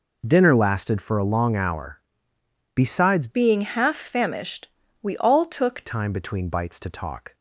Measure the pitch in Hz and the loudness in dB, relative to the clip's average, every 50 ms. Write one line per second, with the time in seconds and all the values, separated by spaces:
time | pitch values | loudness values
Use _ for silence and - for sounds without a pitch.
0 | _ _ _ _ - 113 147 180 185 170 135 117 107 98 98 98 - - 113 101 | _ _ _ _ 0 4 6 6 8 8 6 6 4 4 2 -2 -2 -2 -2 -4
1 | - - 113 104 98 101 107 113 117 117 110 101 95 90 82 78 67 69 73 _ | -2 -2 -2 0 0 0 0 2 2 0 0 0 -2 -2 -4 -6 -10 -14 -18 _
2 | _ _ _ _ _ _ _ _ _ _ _ _ _ _ _ - 131 120 - - | _ _ _ _ _ _ _ _ _ _ _ _ _ _ _ 0 0 0 2 2
3 | 180 190 196 175 131 117 _ 247 240 233 214 202 202 - - 233 240 294 311 - | 2 4 2 2 -2 -2 _ 2 2 2 2 2 -2 -4 -2 0 0 0 -2 -4
4 | - - - 240 226 175 101 95 - - - - - _ _ _ _ _ _ _ | -14 -6 -4 -2 -2 -2 -4 -8 -8 -10 -12 -12 -16 _ _ _ _ _ _ _
5 | - 202 180 - - 233 269 311 330 330 - - 262 247 - - _ - - 110 | -8 -6 -4 0 2 4 4 4 2 -2 -4 -4 -4 -4 -4 -8 _ -8 -6 -4
6 | 104 104 95 95 - - - 95 90 87 85 87 87 85 - - - 90 - - | -4 -2 -4 -6 -6 -6 -6 -4 -4 -2 -4 -4 -4 -6 -8 -10 -10 -10 -10 -8
7 | 90 82 65 57 _ - _ _ | -10 -10 -10 -12 _ -20 _ _